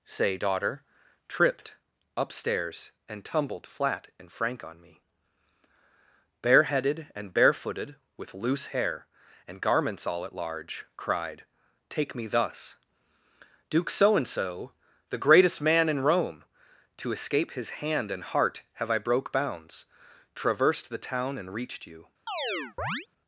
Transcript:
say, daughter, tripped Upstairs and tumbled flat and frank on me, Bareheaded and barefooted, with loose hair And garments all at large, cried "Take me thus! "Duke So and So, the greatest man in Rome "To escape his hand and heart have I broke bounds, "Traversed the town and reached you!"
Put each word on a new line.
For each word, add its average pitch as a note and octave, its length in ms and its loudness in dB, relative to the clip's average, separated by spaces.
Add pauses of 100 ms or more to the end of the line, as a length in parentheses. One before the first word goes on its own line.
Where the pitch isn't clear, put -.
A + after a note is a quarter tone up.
say, G2 320 0
daughter, G2+ 480 -2 (440)
tripped - 480 0 (420)
Upstairs G2 760 -4 (160)
and G#2 160 -10
tumbled B2 420 -2
flat B2+ 440 -4 (100)
and F2 100 -18
frank A#2 360 -6
on E2 160 -14
me, E2+ 200 -20 (1400)
Bareheaded C#3+ 760 4
and G#2 180 -10
barefooted, A#2 600 2 (220)
with - 180 -12
loose B2 320 -2
hair F#2 400 -4 (400)
And F#2+ 140 -12
garments A#2 460 0
all F2 180 -2
at F#2 120 -10
large, E2 500 -8 (100)
cried E2 480 -4 (460)
"Take - 240 -4
me A2+ 140 -6
thus! - 480 0 (960)
"Duke E3 200 2
So G#3 260 6
and B2+ 120 2
So, F#2+ 440 -4 (380)
the A#2+ 80 -4
greatest D#3 440 8
man D#3+ 260 4
in C#3+ 120 0
Rome C3+ 440 2 (540)
"To A#2+ 140 -2
escape - 400 -2
his - 280 -8
hand D3 300 -2
and F#2 120 -6
heart A#2 400 0 (120)
have A2 160 -4
I A2 80 2
broke A#2+ 340 0
bounds, G2+ 540 -4 (480)
"Traversed B2+ 560 0
the A2+ 80 -6
town C3 400 -4
and F#2+ 160 -8
reached - 320 -8
you!" D#2+ 220 -16 (1200)